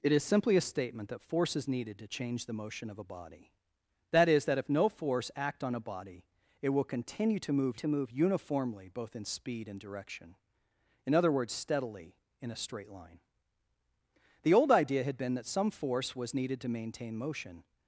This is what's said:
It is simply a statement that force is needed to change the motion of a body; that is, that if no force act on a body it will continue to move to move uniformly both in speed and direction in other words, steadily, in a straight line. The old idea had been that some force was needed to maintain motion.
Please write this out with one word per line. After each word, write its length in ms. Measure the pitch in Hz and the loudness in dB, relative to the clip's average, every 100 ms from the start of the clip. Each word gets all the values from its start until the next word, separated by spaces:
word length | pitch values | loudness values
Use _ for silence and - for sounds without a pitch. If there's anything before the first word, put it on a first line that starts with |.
It 100 | 143 | 4
is 120 | 147 | 2
simply 320 | - 208 233 | 4 4 6
a 60 | 185 | 4
statement 480 | - - 123 117 101 | 4 -2 -4 -6 -8
that 120 | 120 | -10
force 340 | - 165 175 | -2 0 2
is 120 | 151 135 | 0 -2
needed 320 | 127 110 104 | -2 -4 -10
to 80 | 110 | -10
change 400 | - 120 120 - | -6 -4 -4 -4
the 60 | |
motion 360 | 110 107 - 113 | -6 -6 -8 -8
of 80 | 101 | -10
a 60 | |
body; 480 | 98 90 82 80 - _ _ _ _ _ _ | -10 -12 -12 -16 -20 _ _ _ _ _ _
that 180 | 165 170 | 4 6
is, 180 | 151 | 6
that 120 | 147 135 | 4 0
if 120 | 127 | 2
no 200 | 147 214 | 4 4
force 400 | - 151 127 - | 2 -2 -2 -2
act 280 | - 143 - | -6 -6 -4
on 120 | 131 | -4
a 40 | 120 | -4
body 460 | 110 92 95 87 _ _ _ _ | -6 -10 -10 -16 _ _ _ _
it 80 | 143 | 0
will 140 | 139 | 0
continue 560 | 139 123 113 - 220 208 | 0 -4 -6 0 0 0
to 120 | - | 0
move 280 | 139 135 | 2 2
to 120 | 117 156 | -2 -2
move 260 | 147 127 | -2 -2
uniformly 760 | 123 180 190 - 143 123 104 92 | 2 2 2 0 -2 -2 -6 -10
both 280 | 120 113 117 | -10 -8 -8
in 80 | |
speed 440 | 101 - - 117 104 | -8 -8 -8 -8 -8
and 120 | 98 | -10
direction 560 | 104 101 98 - 85 95 _ _ _ _ _ _ - | -8 -10 -10 -14 -14 -20 _ _ _ _ _ _ 2
in 80 | |
other 180 | 156 175 | 4 6
words, 200 | 139 120 | 2 0
steadily, 640 | - - 147 123 101 82 _ _ _ | -6 -2 -2 -2 -10 -16 _ _ _
in 100 | 120 | -10
a 60 | 110 | -8
straight 340 | - 113 98 | -8 -8 -10
line. 300 | 98 82 85 _ _ _ _ _ _ _ _ _ _ _ _ | -16 -16 -20 _ _ _ _ _ _ _ _ _ _ _ _
The 120 | 156 | 6
old 180 | 196 294 | 6 8
idea 320 | 220 147 135 | 6 6 0
had 140 | 127 131 | 0 -4
been 160 | 127 | -2
that 120 | 127 - | -2 -2
some 240 | 196 208 | 0 -2
force 460 | - 139 123 131 131 | -2 -2 0 -2 -6
was 180 | 120 | -4
needed 260 | 135 127 131 | -2 -2 -2
to 60 | 123 | -2
maintain 500 | 117 113 - 117 110 | -4 -6 -8 -8 -6
motion. 460 | 139 147 101 85 - _ | -6 -6 -10 -16 -20 _